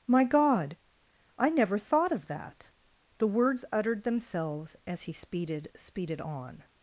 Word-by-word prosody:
'My 255 +1 +7
God! 250 - +4 0.6
I - - +4
never 225 - +3
thought 305 - +3
of - - -2
that.' - - -11 0.5
The 220 - +4
words 245 +4 +2
uttered 215 0 0
themselves 165 -10 -3
as 175 0 -4
he 165 - -8
speeded 160 -2 -5
speeded 165 -4 -6
on. 145 -6 -9
205 Hz, 140 wpm, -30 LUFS, 160-245 Hz, 0.6 s, My